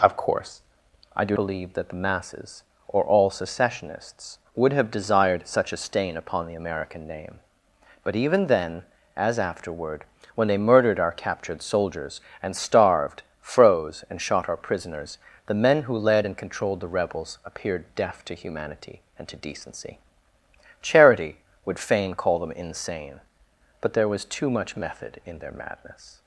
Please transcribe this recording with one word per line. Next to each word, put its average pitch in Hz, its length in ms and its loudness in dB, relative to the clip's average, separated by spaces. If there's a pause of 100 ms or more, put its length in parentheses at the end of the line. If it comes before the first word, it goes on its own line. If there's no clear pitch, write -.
Of 95 160 6
course, - 440 -4 (540)
I 101 100 0
do 101 120 0
believe 95 380 -4
that 90 160 -6
the 90 120 -8
masses, - 600 -6 (240)
or 101 160 0
all 98 260 4
Secessionists, - 1080 -6 (180)
would 127 160 4
have 131 180 2
desired 98 580 2
such - 240 -2
a - 40 -6
stain 95 400 -4
upon 85 320 -6
the 85 80 -12
American 80 500 -8
name; 78 300 -12 (680)
but 95 120 -2
even 156 320 2
then, 87 340 2 (340)
as 113 220 0
afterward, 85 680 -6 (280)
when 110 140 2
they 101 100 2
murdered 113 400 6
our 85 140 0
captured - 500 -8
soldiers, 87 580 -2 (220)
and 92 140 -6
starved, 90 680 4 (180)
froze, 85 720 4
and 90 100 -10
shot 92 280 0
our 85 100 -4
prisoners, 82 600 -6 (280)
the 107 80 -2
men 131 300 2
who 120 120 -4
led 107 300 2
and 98 140 -6
controlled 98 420 -6
the 90 160 -8
Rebels 82 480 -4
appeared - 520 -8
deaf 92 280 -6
to 85 120 -12
humanity 76 680 -12 (180)
and - 80 -14
to - 80 -16
decency. - 640 -14 (840)
Charity 117 580 8 (260)
would 95 140 -4
fain 98 340 0
call 87 260 0
them 82 120 -6
insane; 78 680 -10 (640)
but - 100 -2
there 110 160 2
was 101 160 -2
too - 260 -4
much 110 280 -4
method - 480 -10
in 85 140 -14
their 69 140 -12
madness. - 640 -16 (100)